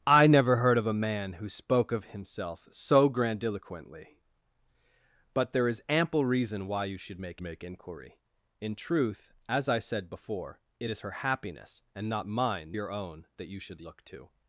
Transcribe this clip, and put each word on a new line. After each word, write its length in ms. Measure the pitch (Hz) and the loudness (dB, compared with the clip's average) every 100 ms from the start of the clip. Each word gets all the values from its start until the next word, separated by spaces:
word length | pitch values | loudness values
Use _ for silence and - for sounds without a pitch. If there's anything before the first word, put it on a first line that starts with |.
| - | 8
"I 180 | 147 | 8
never 320 | 151 147 123 120 | 10 8 8 4
heard 220 | 123 120 | 6 4
of 80 | 110 | 2
a 60 | |
man 400 | 107 110 107 98 | 0 0 -2 -6
who 140 | 90 104 | -8 -8
spoke 440 | - - 123 117 | -8 2 2 2
of 140 | 113 | -2
himself 640 | - 101 95 - 90 85 - | -6 -12 -10 -6 -6 -8 -12
so 360 | - - 139 143 | -8 4 6 6
grandiloquently!" 1080 | 123 117 110 113 101 - 87 - 80 - _ _ _ _ _ _ _ _ _ _ _ _ | 2 0 0 -4 -4 -8 -12 -12 -16 -18 _ _ _ _ _ _ _ _ _ _ _ _
"But 200 | 131 127 | -4 0
there 140 | 131 120 | 0 0
is 160 | 117 - | -2 -2
ample 380 | 151 170 156 | 0 2 0
reason 420 | 131 127 113 104 95 | 2 0 0 -4 -4
why 180 | 101 | -4
you 120 | 98 95 | -4 -8
should 220 | - 90 | -10 -10
make 220 | 92 87 | -10 -8
make 240 | 90 80 | -10 -10
inquiry. 560 | 90 90 - 80 64 _ _ _ _ _ | -12 -12 -12 -14 -16 _ _ _ _ _
In 140 | 107 | -8
truth, 580 | 107 - 165 117 101 - _ - | -8 -2 0 0 -2 -18 _ -4
as 180 | 131 135 | -2 0
I 120 | 117 | -2
said 300 | - 110 90 | -2 -6 -6
before, 520 | - - 101 73 - _ _ | -16 -8 -8 -8 -14 _ _
it 120 | 120 | -8
is 120 | 107 | -6
her 100 | 101 | -8
happiness 720 | - 135 131 101 71 52 - _ | -6 -4 -4 -6 -12 -16 -18 _
and 120 | 98 110 | -8 -4
not 200 | 110 101 | -4 -4
mine 500 | 110 127 95 80 | -2 -2 -2 -6
your 200 | 104 101 | -8 -6
own 360 | 101 92 80 - - | -6 -8 -12 -18 -16
that 100 | 87 | -12
you 120 | 98 | -12
should 220 | - 82 | -12 -14
look 220 | 82 - | -16 -18
to. 260 | - 78 65 _ | -18 -18 -18 _